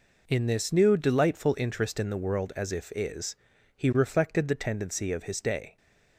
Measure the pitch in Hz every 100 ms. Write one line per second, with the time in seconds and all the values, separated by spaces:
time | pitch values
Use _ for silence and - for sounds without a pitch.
0 | _ _ _ 127 120 110 - 170 208 202
1 | 143 131 156 - 151 135 123 - 110 -
2 | 104 101 92 98 95 - 101 90 - -
3 | 95 80 - - _ _ _ _ 131 123
4 | 131 - 160 - 143 139 - 107 95 -
5 | 98 85 - 95 117 87 - _ _ _
6 | _